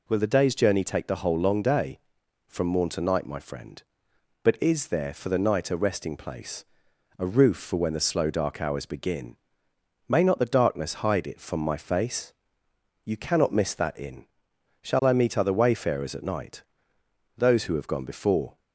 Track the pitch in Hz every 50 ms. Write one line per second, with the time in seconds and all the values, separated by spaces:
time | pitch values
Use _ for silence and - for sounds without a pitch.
0 | _ _ 110 104 104 104 135 135 139 135 117 - 123 107 101 98 92 - - 90
1 | - - 95 - - 90 82 82 87 95 104 104 98 123 143 135 78 67 - _
2 | _ _ _ _ _ _ _ _ _ _ - - 90 87 90 90 87 82 - 82
3 | 85 95 92 92 - - 73 73 - - - 62 57 53 50 - _ _ _ _
4 | _ _ _ _ _ _ _ _ _ 117 110 - - 165 165 147 - - - 80
5 | 71 71 76 - - 92 92 90 98 110 104 90 80 - 92 82 98 98 - -
6 | - 82 73 - - 76 65 60 - - - - - _ _ _ _ _ _ _
7 | _ _ _ - 92 92 101 127 139 120 85 - - - 98 85 85 80 78 78
8 | - - - 87 80 78 73 82 76 73 - - 80 73 71 71 - _ 78 69
9 | - 92 87 71 62 58 58 _ _ _ _ _ _ _ _ _ _ _ _ _
10 | _ - 123 151 185 185 - - 127 117 - 131 123 - - - 78 78 - -
11 | - 107 104 92 - 71 - - - - 90 80 78 78 76 80 - - 90 90
12 | 107 127 - - - - _ _ _ _ _ _ _ _ _ _ _ _ _ _
13 | _ 107 110 - - - 175 165 139 - - 107 98 - - - 82 76 - -
14 | 69 69 65 64 - _ _ _ _ _ _ _ _ _ _ _ _ - - 131
15 | 135 131 127 123 123 113 - 120 95 98 95 101 117 123 117 - - 85 73 69
16 | 69 65 - - - 95 95 123 - - - - _ _ _ _ _ _ _ _
17 | _ _ _ _ _ _ _ - 117 127 123 113 - - 82 73 - - 76 69
18 | 65 65 - - - 104 95 80 69 62 _ _ _ _